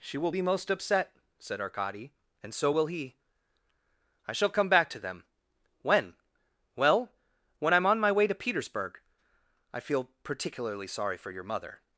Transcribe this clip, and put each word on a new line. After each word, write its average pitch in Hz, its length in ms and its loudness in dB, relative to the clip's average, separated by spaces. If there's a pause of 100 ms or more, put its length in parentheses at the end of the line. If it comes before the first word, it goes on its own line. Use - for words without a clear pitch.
"She - 140 -8
will 160 140 0
be 185 120 -2
most 185 300 0
upset," 190 420 0 (280)
said 101 200 -8
Arkady, 101 520 -6 (300)
"and 110 100 -12
so 147 180 2
will 156 180 2
he." 156 280 -8 (1120)
"I - 60 -8
shall 202 180 0
come 196 180 0
back 175 220 4
to - 80 -10
them." 92 260 -10 (580)
"When?" 135 340 2 (580)
"Well, 160 380 4 (480)
when 156 120 2
I'm 180 140 6
on 220 140 4
my 208 100 4
way 202 160 4
to 190 80 -2
Petersburg." 120 680 -6 (720)
"I 127 60 -8
feel 131 320 -2 (140)
particularly 113 640 -6
sorry 98 280 -2
for 98 140 -12
your 92 140 -10
mother." 92 360 -6 (180)